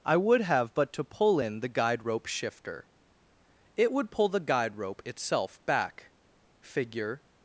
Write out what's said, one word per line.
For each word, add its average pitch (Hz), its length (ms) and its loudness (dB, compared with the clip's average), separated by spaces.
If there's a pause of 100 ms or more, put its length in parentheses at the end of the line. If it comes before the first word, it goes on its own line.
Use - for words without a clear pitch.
I 165 140 4
would 226 240 4
have 139 320 0
but 143 200 0
to 151 100 -4
pull 208 360 2
in 110 220 -2
the 127 80 -4
guide 117 380 0
rope 113 220 -2
shifter. - 640 -10 (880)
It 226 160 4
would 254 220 -2
pull 208 180 2
the 190 120 0
guide 123 340 0
rope 101 300 -8
itself - 600 -4
back - 460 -2 (500)
(Figure. 113 640 -6 (200)